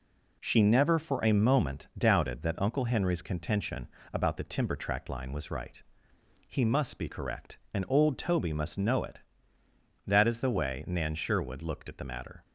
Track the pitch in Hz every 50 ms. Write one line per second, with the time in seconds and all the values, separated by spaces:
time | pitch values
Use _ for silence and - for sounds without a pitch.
0 | _ _ _ _ _ _ _ _ - - - 113 104 101 113 127 143 151 165 160
1 | - - 135 - - 110 107 101 104 123 135 135 87 67 69 71 - - _ 90
2 | - 113 101 87 76 65 60 69 78 82 80 - 95 107 - 139 123 117 123 110
3 | 95 92 90 85 - - 95 82 - - 110 101 - - - 65 62 - - -
4 | - - - 85 - 80 78 - - - - - 127 87 73 69 - - 65 64
5 | - - 69 64 65 65 69 73 - - - 62 58 - - - - - - _
6 | _ _ _ _ _ _ _ - - _ - 139 120 110 120 147 147 - - _
7 | 87 71 - - 71 64 57 57 - - - - _ - - 101 95 - 131 147
8 | 151 151 131 - - - 175 165 101 80 76 76 76 - - 98 98 110 131 113
9 | 69 - - - - _ _ _ _ _ _ _ _ _ _ _ _ _ _ _
10 | _ - 98 101 107 113 117 - - 131 113 90 73 67 65 67 73 - 90 87
11 | 78 78 78 - - - 110 95 73 64 65 67 82 82 73 - - - - -
12 | 69 65 62 62 64 - 50 - _ _